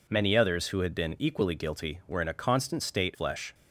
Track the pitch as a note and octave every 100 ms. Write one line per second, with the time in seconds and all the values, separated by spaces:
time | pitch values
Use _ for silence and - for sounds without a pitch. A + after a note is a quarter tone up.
0 | _ G#2+ G2+ G#2+ G2+ F2 - G2 F2+ D#2+
1 | E2 D2+ D3+ D3+ F#2+ E2 D#2 D#2 D#2+ D#2
2 | - F2+ D#2+ - - B2+ - D#3+ - G#2
3 | F#2 - D2+ C2+ - - _